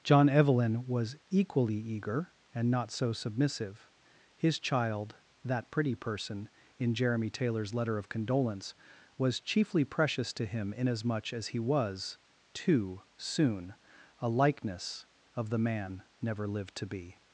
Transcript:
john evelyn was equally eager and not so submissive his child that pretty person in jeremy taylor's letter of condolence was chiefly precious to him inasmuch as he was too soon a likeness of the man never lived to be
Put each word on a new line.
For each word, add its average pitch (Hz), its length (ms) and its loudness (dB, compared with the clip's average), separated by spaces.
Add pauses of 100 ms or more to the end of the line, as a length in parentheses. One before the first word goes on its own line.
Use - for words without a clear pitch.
john 143 260 8
evelyn 123 580 6
was 123 280 0 (140)
equally 143 460 2
eager 110 560 -4 (240)
and 117 160 2
not 120 200 0
so 120 220 -2
submissive 110 760 -4 (480)
his 165 240 0
child 110 560 -2 (300)
that 123 260 -4
pretty 151 240 0
person 104 540 -8 (300)
in 120 140 0
jeremy 117 360 0
taylor's 110 440 -4
letter 113 240 -2
of 101 120 -8
condolence 113 640 -2 (440)
was 131 220 0
chiefly 202 440 2
precious 139 500 0
to 120 120 -4
him 104 280 -4
inasmuch 117 580 -2
as 117 160 -8
he 120 120 -4
was 113 580 -2 (360)
too 98 480 0 (160)
soon 104 580 -2 (440)
a 131 80 -2
likeness 117 800 0 (300)
of 113 140 -4
the 113 100 0
man 104 440 -2 (180)
never 107 260 -4
lived 101 280 -6
to - 100 -6
be 92 340 -12 (140)